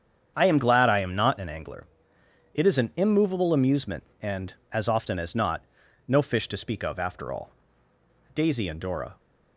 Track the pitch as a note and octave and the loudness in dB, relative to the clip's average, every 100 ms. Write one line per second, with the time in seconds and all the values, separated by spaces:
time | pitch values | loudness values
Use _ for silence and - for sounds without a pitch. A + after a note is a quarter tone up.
0 | _ _ _ - F#3 D3+ A#2+ A#2+ B2 G#2 | _ _ _ 0 4 4 4 6 6 2
1 | F#2 F#2+ A#2 - E2+ D#2 D#2 - - _ | 0 0 0 0 -8 -10 -12 -16 -18 _
2 | _ _ _ _ _ - F#3 C3+ A#2 - | _ _ _ _ _ 0 2 2 0 0
3 | G#3 G3+ G3+ F#3 F3 D3+ C3 C#3+ - D#2+ | 2 4 2 0 2 2 2 0 -2 -10
4 | _ _ G#2 F#2+ F#2+ - _ A2 A2+ A2+ | _ _ -6 -6 -8 -14 _ -4 0 -2
5 | - F2+ E2+ A#2 G2 D#2+ _ _ _ _ | -2 -4 -4 -2 -2 -2 _ _ _ _
6 | - C#3 C#3+ A#2 - G2+ - G#2 D#2+ E2 | 0 0 2 -2 -2 -8 -6 -6 -6 -4
7 | F2+ - B1+ C2 - _ _ _ _ _ | -8 -8 -8 -8 -10 _ _ _ _ _
8 | _ _ _ - D#3+ B2 F2+ D#2+ F#2 E2+ | _ _ _ -2 0 0 -4 -4 -6 -6
9 | B1 - _ _ _ | -8 -14 _ _ _